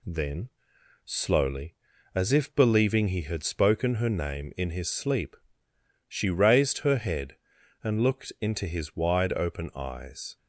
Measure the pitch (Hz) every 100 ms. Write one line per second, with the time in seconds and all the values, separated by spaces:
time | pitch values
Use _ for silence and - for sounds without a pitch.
0 | - 82 73 76 120 _ _ _ _ _
1 | - - - 82 69 69 71 _ _ _
2 | _ 92 98 143 139 - 123 110 107 110
3 | 104 92 76 82 - - 101 110 123 113
4 | 117 95 73 71 71 - 90 87 85 -
5 | 139 131 73 - _ _ _ _ _ _
6 | _ - 101 87 104 127 139 - 143 135
7 | 95 78 67 - _ _ _ _ 110 107
8 | 123 131 - - 107 107 85 85 76 -
9 | 82 90 92 - 87 - 82 69 65 64
10 | 64 65 - -